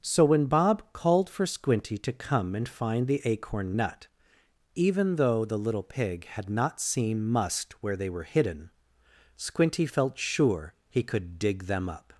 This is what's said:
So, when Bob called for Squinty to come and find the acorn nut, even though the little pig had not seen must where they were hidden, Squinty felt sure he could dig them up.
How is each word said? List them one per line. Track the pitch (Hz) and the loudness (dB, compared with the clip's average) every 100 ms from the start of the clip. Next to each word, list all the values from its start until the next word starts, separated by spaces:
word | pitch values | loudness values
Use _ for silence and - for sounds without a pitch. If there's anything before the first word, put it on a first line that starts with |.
So, | - - | 0 4
when | 151 151 139 | 6 6 4
Bob | 151 185 214 - | 4 4 2 -4
called | - 170 175 185 | -2 2 4 2
for | - 185 | -2 -4
Squinty | - - 110 - 104 | -2 0 0 0 -6
to | - | -6
come | - - 135 92 101 | -8 -2 -2 0 -4
and | 117 | -6
find | - 113 117 127 | -4 -2 -2 0
the | 143 120 | 0 0
acorn | 107 - 107 95 104 | -2 -2 -4 -2 -2
nut, | 101 - - _ _ _ _ _ _ - | -2 -6 -20 _ _ _ _ _ _ 0
even | 185 190 196 170 | 2 2 0 2
though | 131 113 | 2 2
the | 110 107 | 0 -2
little | 107 107 | 0 -2
pig | - - 107 87 - | -4 -4 -2 -4 -8
had | - 98 | -10 -4
not | 107 139 - | -2 -2 -2
seen | - 135 110 110 110 | -4 -2 -2 -2 0
must | 120 90 - - - | 0 0 -4 -8 -8
where | 104 95 | -6 -4
they | 98 | -4
were | 87 | -6
hidden, | 80 160 113 76 80 _ _ _ _ _ _ - | -2 0 0 -4 -14 _ _ _ _ _ _ -14
Squinty | - - 165 170 160 | -8 2 2 2 0
felt | - 131 - | 0 0 -2
sure | - - 180 87 78 _ _ | -6 2 2 2 -6 _ _
he | 127 | -4
could | 117 110 87 85 | 0 -4 -4 -2
dig | 104 95 92 | -2 -2 -2
them | 95 92 | -2 -2
up. | 78 _ | -8 _